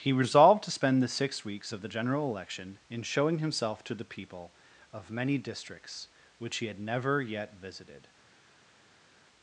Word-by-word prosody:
He 135 -2 +1
resolved 145 - +8
to 180 - -6
spend 130 -5 +3
the 120 - -2
six 140 +2 -2
weeks 105 +1 -9
of 100 - -10
the 110 - -9
general 130 +5 -2
election 95 -1 -9
in 115 0 -8
showing 145 +10 0
himself 115 -9 -3
to - - -7
the 115 - -11
people 90 -4 -15 0.4
of - - -15
many 125 +5 -1
districts 115 -5 -11 0.3
which 115 0 -6
he 115 - -4
had 105 -1 -12
never 130 +6 -1
yet 105 -4 -8
visited. 95 -1 -17
115 Hz, 165 wpm, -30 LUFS, 105-135 Hz, 0.4 s, resolved